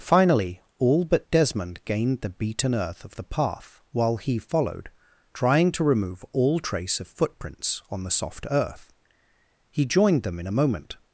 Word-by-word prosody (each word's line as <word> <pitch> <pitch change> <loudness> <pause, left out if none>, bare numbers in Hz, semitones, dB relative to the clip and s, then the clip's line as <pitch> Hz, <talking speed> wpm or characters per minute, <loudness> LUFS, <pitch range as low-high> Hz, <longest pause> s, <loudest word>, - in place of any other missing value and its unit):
Finally 155 - +4 0.2
all 140 +8 +4
but 160 - +1
Desmond 105 - +1
gained 115 +4 -1
the 105 - -4
beaten 110 +7 -1
earth 90 -8 -4
of - - -17
the - - -10
path, - - -4
while 115 -1 +1
he 115 +3 -2
followed, 160 +2 -2 0.4
trying 150 +8 +4
to 165 - -1
remove 100 - +1
all 135 +5 +3
trace 95 - -2
of - - -11
footprints - - -3
on 100 -2 -6
the 95 - -7
soft 90 - -1
earth. - - -2 0.8
He 145 - 0
joined 180 - +4
them 85 -1 -5
in 85 - -8
a 100 - -4
moment. 135 -4 0
120 Hz, 165 wpm, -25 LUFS, 100-150 Hz, 0.8 s, Finally